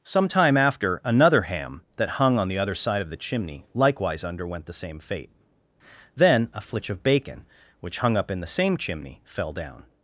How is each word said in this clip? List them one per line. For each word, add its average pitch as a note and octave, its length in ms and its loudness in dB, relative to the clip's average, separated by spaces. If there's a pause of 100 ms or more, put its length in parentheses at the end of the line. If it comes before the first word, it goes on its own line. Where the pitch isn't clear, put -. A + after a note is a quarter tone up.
Some F#3+ 260 2
time E3+ 280 4
after, C3+ 480 2
another B2+ 400 6
ham, C#2 380 -8 (160)
that - 240 -2
hung B2+ 180 4
on F#2+ 100 0
the F#2+ 100 -2
other G2 160 -2
side G2+ 260 -2
of E2+ 80 -6
the D2 80 -10
chimney, D#2+ 560 -6
likewise F#2+ 500 0
underwent F2 440 -8
the F2 60 -10
same D#2+ 260 -8
fate. E2 320 -10 (840)
Then C3 380 4
a A2 80 -10
flitch - 300 -8
of F#2+ 120 -8
bacon, C3+ 440 0 (340)
which - 180 -10
hung A2+ 200 2
up F#2+ 120 -2
in F#2 120 -4
the E2 60 -6
same F#3 300 0
chimney, D2 480 -8
fell D#2+ 280 -6
down. C2 320 -10 (180)